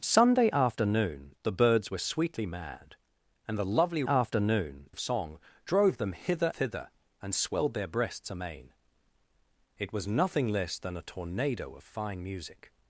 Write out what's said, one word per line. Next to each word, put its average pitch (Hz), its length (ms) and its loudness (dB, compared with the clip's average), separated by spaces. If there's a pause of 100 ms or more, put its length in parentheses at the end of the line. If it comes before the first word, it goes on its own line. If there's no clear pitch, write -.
Sunday 240 480 6
afternoon 104 920 2
the 110 80 0
birds 113 420 4
were 95 60 -4
sweetly 156 480 -4
mad, 85 500 -10 (520)
and 107 100 -2
the 101 80 0
lovely 156 400 2
afternoon 104 840 2
of - 100 -16
song 85 380 -4 (260)
drove 190 320 4
them 98 160 -2
hither 165 400 -2
thither, 95 380 -4 (320)
and 98 100 -6
swelled 98 420 0
their 101 120 -2
breasts 104 420 -4
amain. 82 420 -8 (1080)
It 101 140 -4
was 98 160 -4
nothing 135 400 0
less 101 320 -2
than 90 160 -6
a 82 60 -8
tornado 90 720 -6
of 71 80 -20
fine 98 400 -8
music. 92 480 -10 (180)